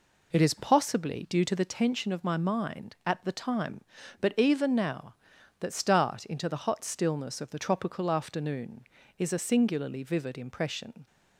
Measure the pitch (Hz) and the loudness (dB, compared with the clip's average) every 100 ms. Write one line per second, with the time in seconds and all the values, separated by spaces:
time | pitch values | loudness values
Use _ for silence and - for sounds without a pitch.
0 | _ _ _ 165 156 - - 277 - 185 | _ _ _ 4 4 2 4 4 4 -2
1 | 160 - - 175 180 185 180 - 233 247 | -2 -6 0 2 2 0 -2 0 0 0
2 | 208 180 180 165 175 226 175 - - - | -4 -2 0 0 0 0 -4 -8 -14 -6
3 | - 180 185 - - 240 151 - _ - | -2 -2 -2 -4 -2 -2 -2 -6 _ -20
4 | - - 202 208 262 285 277 240 175 127 | -20 -2 0 4 4 4 2 2 0 -4
5 | 113 _ _ - - _ - - - 185 | -12 _ _ -20 -20 _ -6 -2 4 6
6 | 143 - - 151 170 156 - - - - | 4 -2 -8 -6 -4 -2 -2 -2 -6 -2
7 | 165 147 131 - 143 151 - 185 175 - | 0 0 -6 -8 -10 -8 -2 -2 -2 -4
8 | 180 160 - 160 151 135 120 - - _ | 0 -2 -2 -6 -4 -4 -8 -14 -20 _
9 | - _ 180 175 - 240 233 151 135 135 | -20 _ -2 -2 2 4 4 2 -4 -8
10 | 135 170 131 131 123 - 156 - - - | -2 -2 -2 -8 -12 -4 -4 -4 -10 -18
11 | 135 _ _ | -20 _ _